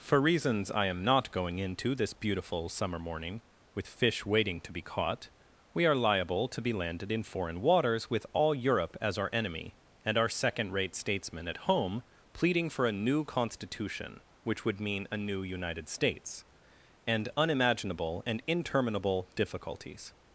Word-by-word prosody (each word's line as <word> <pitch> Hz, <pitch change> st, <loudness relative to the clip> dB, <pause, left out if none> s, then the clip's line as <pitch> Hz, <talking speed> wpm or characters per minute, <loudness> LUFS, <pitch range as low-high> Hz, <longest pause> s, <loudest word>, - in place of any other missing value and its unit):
For 145 Hz, -, +5 dB
reasons 140 Hz, -, +3 dB
I 105 Hz, -2 st, +3 dB
am 90 Hz, 0 st, -3 dB
not 130 Hz, 0 st, +5 dB
going 90 Hz, 0 st, -2 dB
into 95 Hz, +7 st, -1 dB
this -, -, -1 dB
beautiful 95 Hz, -5 st, -3 dB
summer 90 Hz, -2 st, -2 dB
morning, 85 Hz, +5 st, -7 dB, 0.3 s
with -, -, -5 dB
fish -, -, +1 dB
waiting 105 Hz, -4 st, +3 dB
to -, -, -13 dB
be -, -, -6 dB
caught, -, -, -3 dB, 0.5 s
we -, -, +3 dB
are 155 Hz, -3 st, +7 dB
liable 105 Hz, -3 st, +3 dB
to -, -, -6 dB
be 120 Hz, 0 st, 0 dB
landed 85 Hz, +1 st, -4 dB
in 110 Hz, 0 st, 0 dB
foreign 90 Hz, -3 st, -5 dB
waters 120 Hz, -, +4 dB
with 115 Hz, -3 st, -1 dB
all 155 Hz, 0 st, +4 dB
Europe 130 Hz, -, +1 dB
as -, -, 0 dB
our -, -, 0 dB
enemy 100 Hz, -9 st, -2 dB, 0.3 s
and 110 Hz, +1 st, +1 dB
our 115 Hz, -1 st, +5 dB
second 115 Hz, -4 st, 0 dB
rate 95 Hz, -3 st, 0 dB
statesmen 85 Hz, -4 st, -3 dB
at 85 Hz, -, -6 dB
home 125 Hz, -, +2 dB, 0.3 s
pleading 170 Hz, -1 st, +3 dB
for 130 Hz, -3 st, +1 dB
a 115 Hz, -, +3 dB
new 125 Hz, +10 st, +1 dB
Constitution 125 Hz, -6 st, -4 dB, 0.2 s
which -, -, -2 dB
would 105 Hz, -2 st, -1 dB
mean 100 Hz, -2 st, -2 dB
a 110 Hz, -, -3 dB
new 100 Hz, -2 st, -3 dB
United 90 Hz, -4 st, -5 dB
States -, -, -1 dB, 0.6 s
and 110 Hz, -1 st, +2 dB
unimaginable 120 Hz, -, +2 dB
and 115 Hz, -1 st, -2 dB
interminable 110 Hz, -, +1 dB
difficulties. -, -, -5 dB
105 Hz, 165 wpm, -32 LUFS, 90-125 Hz, 0.6 s, are